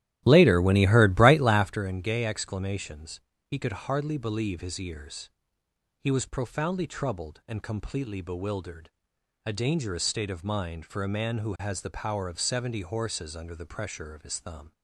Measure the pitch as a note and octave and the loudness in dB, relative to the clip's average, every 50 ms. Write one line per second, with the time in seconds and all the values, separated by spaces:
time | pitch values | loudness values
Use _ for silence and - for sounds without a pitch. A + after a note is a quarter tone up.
0 | _ _ _ _ _ A#2 C#3 F3 F3+ B2+ F2 F2 F2+ F#2+ G2 G2+ G2 F#2 A2+ A#2+ | _ _ _ _ _ 8 10 10 10 10 8 6 6 6 6 6 6 8 8 8
1 | A2 G2 F#2 F#2 A2+ B2+ D3+ D#3 C#3 A#2 G#2+ G#2 G2+ - - A2 G2+ F#2 F#2 F#2 | 8 8 8 8 8 8 8 8 4 4 4 4 2 0 -4 -6 -6 -4 -6 -6
2 | F2 A2 A2 A#2+ A#2+ G#2+ G#2+ - - - G2+ F#2+ F#2+ G2 G2+ G2 - - - D#2 | -4 -4 -2 -2 -2 -4 -4 -6 -8 -6 -6 -4 -4 -4 -4 -6 -8 -10 -14 -14
3 | D#2 - - - _ _ _ _ _ _ C#3+ C3+ - B2+ A2 - - - C3+ C#3+ | -14 -16 -16 -18 _ _ _ _ _ _ -8 -6 -4 -6 -6 -6 -4 -2 -2 -2
4 | C#3+ D3+ D3+ C#3+ A#2 A2+ G#2+ A2 A2+ G#2 F2+ E2 F2+ F2+ F2 - F#2+ F2 D#2+ D2 | -2 -4 -6 -4 -4 -4 -2 -2 -2 -2 -4 -4 -6 -8 -8 -8 -8 -8 -8 -10
5 | C#2+ C#2+ - - - _ _ _ _ _ _ _ _ _ _ _ _ _ _ _ | -14 -14 -14 -14 -16 _ _ _ _ _ _ _ _ _ _ _ _ _ _ _
6 | _ C#3 C3+ B2+ - - - - B2 - - - D3+ E3+ F#3+ F#3 E3+ - - - | _ 0 0 0 -2 -4 -6 -6 -6 -4 -4 -4 -2 -2 -2 -4 -6 -6 -6 -4
7 | D3 C3 A2 E2+ D#2+ D#2 - - _ - A2 G#2 - - G#2+ G2+ - - - C#3 | -4 -4 -4 -4 -8 -12 -14 -18 _ -8 -8 -8 -6 -6 -6 -6 -6 -4 -6 -6
8 | C#3 A2 G2+ F#2+ F2 F#2 F2+ F2+ F#2+ G#2 G#2 F#2+ E2+ F2+ D#2+ D#2+ D#2+ - _ _ | -6 -4 -6 -8 -6 -6 -6 -6 -4 -4 -4 -4 -6 -10 -14 -16 -18 -20 _ _
9 | _ _ _ _ _ _ _ _ _ A2+ G#2+ G2 A#2 C3 D#3+ E3+ B2 G#2 F2+ E2 | _ _ _ _ _ _ _ _ _ -8 -4 -2 -2 0 0 0 -2 -4 -4 -2
10 | - - - A2+ G#2+ F#2+ F#2+ E2+ E2 G#2 G#2 G#2 F2+ E2+ E2 E2 D#2 _ - G#2 | -2 -2 -2 -4 -4 -4 -6 -6 -4 -4 -4 -4 -4 -6 -8 -10 -12 _ -6 -6
11 | G2 G2 G2+ G#2 A2+ A2+ A#2 A2+ G#2+ A2+ F#2+ - G2 G#2 G2 - - F#2+ - - | -4 -2 -2 -2 -2 -4 -4 -4 -4 -4 -6 -6 -6 -6 -6 -6 -8 -10 -10 -6
12 | - A2 G#2+ G#2 F#2 F2+ E2+ - - - B2+ B2 A#2+ B2 A2+ G#2+ F2+ E2+ A2+ A2+ | -6 -4 -4 -4 -4 -6 -6 -4 -4 -4 -2 -4 -4 -4 -6 -6 -6 -4 -4 -4
13 | A2+ G#2+ - - F2+ D#2+ D#2 E2 E2 E2 E2+ D#2+ E2+ - - - G#2+ F#2+ - - | -4 -4 -6 -8 -10 -10 -10 -12 -10 -12 -12 -12 -12 -12 -8 -8 -8 -8 -8 -12
14 | F#2+ F#2 D#2 D#2 - F2 - - _ F2 E2 D#2 D2+ D#2+ _ _ | -12 -14 -14 -16 -12 -10 -10 -10 _ -12 -14 -14 -16 -20 _ _